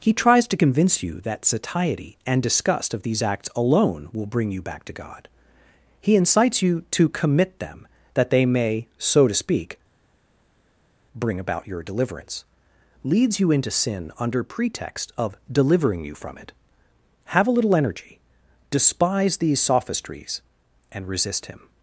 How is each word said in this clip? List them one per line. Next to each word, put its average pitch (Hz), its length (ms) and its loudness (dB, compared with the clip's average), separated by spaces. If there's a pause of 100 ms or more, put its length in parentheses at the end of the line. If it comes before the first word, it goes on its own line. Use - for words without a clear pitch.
He 220 120 2
tries 240 340 4
to 185 100 -2
convince 156 460 2
you 87 180 -8
that 107 240 -8
satiety 131 800 -4
and 127 160 2
disgust - 540 -2
of 104 80 -10
these 110 180 -2
acts 101 340 -2
alone 120 560 2
will 107 140 -6
bring 110 260 -2
you 95 80 -6
back 85 260 -12
to - 80 -14
God; - 360 -16 (720)
he 214 160 2
incites 208 480 2
you 175 260 2
to 165 180 4
commit 160 520 0
them 78 280 -14 (280)
that 127 160 2
they 131 120 4
may, 117 440 0 (100)
so - 300 4
to 104 80 -2
speak, - 440 -4 (1400)
bring 107 240 -2
about 87 260 -4
your 90 160 -8
deliverance; 95 600 -6 (580)
leads 208 380 0
you 185 100 2
into 143 200 2
sin 92 480 -6
under 120 260 -2
pretext - 720 -8
of 107 180 -4 (160)
delivering 131 540 2
you 73 100 -10
from - 220 -12
it. - 160 -20 (760)
Have 196 200 2
a 254 40 2
little 220 220 2
energy, 139 460 -2 (500)
despise 180 680 0
these 151 240 0
sophistries 90 800 -4 (500)
and 95 160 -10
resist 95 380 -4
him." - 240 -20 (120)